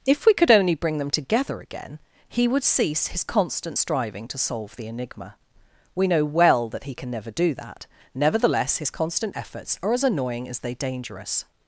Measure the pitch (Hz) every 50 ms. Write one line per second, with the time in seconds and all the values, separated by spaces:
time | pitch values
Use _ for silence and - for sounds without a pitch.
0 | _ 262 285 - - 440 403 - 339 262 233 208 190 180 165 - - 160 156 151
1 | 143 143 - - 135 - 214 247 277 - 123 - - _ - - - - 151 151
2 | - _ _ _ _ _ - 240 247 240 247 277 - - - - 220 156 151 -
3 | - - - 180 - - - 226 180 160 - - - 170 - - - - 160 135
4 | 120 107 98 101 110 110 - 131 - - 135 113 107 101 - - 113 110 113 120
5 | 123 123 - 107 95 95 - _ _ _ _ - _ _ _ _ _ _ _ 180
6 | 190 185 180 156 151 147 147 165 175 170 139 120 120 113 117 104 - 139 123 -
7 | - 123 123 113 104 113 107 - 175 170 135 - 113 117 - - - _ _ _
8 | - _ _ 123 143 151 175 226 240 185 135 113 123 - - - 156 - - -
9 | 160 165 - - 226 208 - 131 117 - - 113 - - - - - 202 240 247
10 | 269 262 202 147 127 123 120 120 127 127 123 - - 120 123 _ 143 131 131 127
11 | 120 - 107 92 - - - - - _ _ _ _